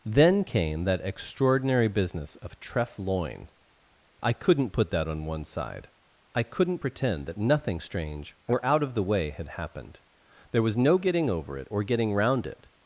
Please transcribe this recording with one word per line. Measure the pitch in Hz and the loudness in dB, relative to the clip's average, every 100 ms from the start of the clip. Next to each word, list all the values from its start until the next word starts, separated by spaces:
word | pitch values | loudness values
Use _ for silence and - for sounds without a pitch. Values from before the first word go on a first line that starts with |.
"Then | 110 117 165 202 | 2 6 6 6
came | 190 104 80 78 | 2 0 0 0
that | 90 92 | 0 0
extraordinary | 95 - - - 131 131 131 127 113 | -2 -6 -12 0 2 2 2 2 4
business | 101 90 85 71 - | 2 0 -2 -8 -12
of | - - | -16 -14
Treff | - 127 - - | -6 -4 -4 -4
Loyne. | 95 95 76 50 - _ _ _ _ _ _ _ | -2 -2 -2 -8 -16 _ _ _ _ _ _ _
I | 117 | -2
couldn't | 117 - 156 120 | 0 2 2 2
put | - 98 | 0 0
that | 85 78 | 0 -2
on | 78 | -4
one | 78 80 | -4 -6
side. | 76 - 58 50 - _ _ _ _ | -6 -8 -8 -10 -14 _ _ _ _
I | 127 | -6
couldn't | - - 180 180 | -4 -2 0 0
pretend | 135 - 131 80 69 | -6 -2 -2 -2 -4
that | - | -2
nothing | 110 147 127 85 | 2 2 2 -4
strange | - 95 78 76 76 - - | -4 -4 -4 -6 -12 -14 -2
or | 123 | 0
out | 127 151 | 2 0
of | 143 | 0
the | 117 | -2
way | 92 104 78 | 0 0 -2
had | 73 78 | -6 -10
happened. | - 80 73 55 - _ _ _ - - | -8 -8 -10 -14 -20 _ _ _ -20 -2
There | 120 | 0
was | 113 107 | 2 4
no | 131 185 | 4 4
getting | 185 170 147 | 4 0 0
over | 85 73 67 | -2 -4 -10
it | 65 | -4
or | 104 | -4
getting | 104 117 110 | 0 0 2
round | 101 110 131 | 2 2 2
it. | - - - _ | -2 -10 -20 _